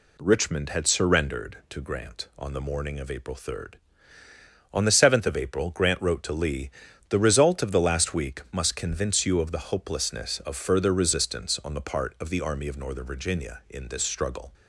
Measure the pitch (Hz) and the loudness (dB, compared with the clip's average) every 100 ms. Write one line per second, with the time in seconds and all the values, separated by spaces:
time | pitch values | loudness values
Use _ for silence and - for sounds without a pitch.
0 | _ _ 82 110 - 78 71 85 78 - | _ _ 4 4 4 -4 -2 -2 0 2
1 | 92 87 71 60 - - _ 76 71 67 | 4 4 4 -4 -8 -16 _ -12 -8 -10
2 | - - - - 69 67 71 71 73 71 | -10 -14 -16 -10 -8 -6 -4 -4 -4 -8
3 | 69 65 71 69 - 52 50 - _ _ | -8 -8 -8 -10 -8 -10 -10 -18 _ _
4 | _ - - - - _ _ 98 107 - | _ -20 -20 -20 -20 _ _ 2 4 8
5 | 139 127 90 71 67 - 82 - 92 92 | 8 6 2 -2 -4 -4 -4 2 2 4
6 | 90 78 - 78 82 67 67 - - - | 0 0 -2 -2 0 -2 -6 -14 -20 -20
7 | _ 101 110 107 160 180 107 95 85 85 | _ 4 6 8 6 4 2 4 4 2
8 | - 85 69 - - 92 90 - 87 82 | 0 0 -4 -8 -8 -2 -2 -2 -4 -2
9 | 104 - 95 90 80 82 - 98 - 76 | 0 0 2 2 0 -4 -4 -6 -4 -6
10 | - 57 - - - 69 - 95 98 92 | -4 -6 -8 -8 -8 -8 2 4 4 2
11 | 87 76 - 60 - - 73 69 - 71 | 2 2 -2 -4 -6 -6 -6 -8 -6 -4
12 | 67 _ 80 90 76 71 71 69 65 64 | -4 _ -4 -4 -2 -4 -6 -6 -8 -8
13 | 64 67 90 90 58 - _ 67 64 64 | -8 -8 -4 -4 -6 -14 _ -14 -10 -6
14 | - - 67 64 - - | -6 -4 -6 -6 -14 -20